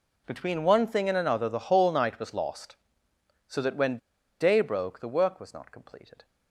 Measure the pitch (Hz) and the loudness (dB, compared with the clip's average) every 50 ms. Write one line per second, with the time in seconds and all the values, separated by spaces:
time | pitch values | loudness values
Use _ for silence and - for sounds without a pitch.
0 | _ _ _ _ _ - 127 - - 180 180 160 156 175 202 226 233 226 226 208 | _ _ _ _ _ -12 -10 -6 -4 -4 -4 0 4 4 4 4 4 2 0 0
1 | 196 190 190 185 175 151 120 107 113 113 110 113 - - 185 190 185 180 165 147 | 0 0 0 0 0 0 0 0 0 -2 -2 -4 0 4 4 4 4 4 4 2
2 | 123 113 - - 110 - - 98 82 73 - - - - - _ _ _ _ _ | 0 0 -2 -6 -12 -6 -4 -6 -6 -6 -8 -12 -18 -18 -20 _ _ _ _ _
3 | _ _ _ _ _ _ _ _ _ _ - 147 127 131 131 143 139 131 127 113 | _ _ _ _ _ _ _ _ _ _ -6 -2 -2 -2 0 0 0 0 0 -6
4 | _ _ _ _ _ _ _ _ 160 180 208 220 190 139 107 95 92 95 - - | _ _ _ _ _ _ _ _ 2 4 4 4 2 0 -2 -4 -4 -6 -8 -10
5 | - 117 123 160 185 185 185 - 104 - - 78 - - - - 117 - - - | -12 -4 0 0 0 0 -2 -8 -18 -16 -16 -18 -18 -18 -20 -20 -20 -20 -20 -20
6 | - _ - - _ _ _ _ _ _ | -20 _ -20 -20 _ _ _ _ _ _